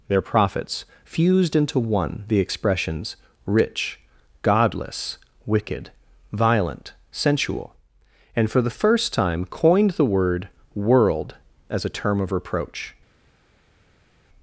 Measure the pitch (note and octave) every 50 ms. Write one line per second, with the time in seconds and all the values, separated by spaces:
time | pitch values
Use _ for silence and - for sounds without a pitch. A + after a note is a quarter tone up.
0 | _ - G2+ G2 - - - A2+ G2+ F#2+ - E2 E2 - - - - _ - -
1 | _ - - - E3 F3+ F#3 F#3 F#3 D#3 - D#3 D3 C#3 - C3+ A#2 A2+ G#2+ G2
2 | E2+ C#2+ - - G2+ G#2 A2+ G2+ F#2 - - - - G#2+ F#2+ - - - D#2+ D#2
3 | - - - _ _ _ _ _ _ - G2+ A2 F2+ - - - - - - _
4 | _ _ _ _ _ _ _ _ - A2 G2+ A2 A#2 G2+ F#2 E2+ - - - -
5 | - - - _ _ _ _ _ _ - G#2+ G#2+ - - D2+ - - - _ _
6 | _ _ - _ _ _ - G#2 A2+ A2+ A#2 A2 F#2 D#2+ C2+ - - - - _
7 | _ _ - - - C#3+ D3 C#3 - - - A#1 G1+ G1+ _ _ _ _ _ _
8 | _ _ _ _ _ _ _ A#2 A2 G#2+ - C3 A#2 A#2+ - - - G#3 A#3 A3+
9 | - - - - G2+ F2 E2 E2 F2+ - - - - D#3+ F3+ G3 G#3+ G3+ E3+ -
10 | D3+ A2+ G2 F#2+ F#2 F2+ F2 F2 F#2 - _ _ _ _ _ G#2 G2+ A2 B2+ B2+
11 | A2 F#2+ D#2+ D#2 - - - - _ _ _ _ _ _ - G2 - F#2 - -
12 | - G#2 G2+ G2+ G2 F#2 G2+ F2+ - - - F2 D2 - - - - - - _
13 | _ _ _ _ _ _ _ _ _ _ _ _ _ _ _ _ _ _ _ _
14 | _ _ _ _ _ _ _ _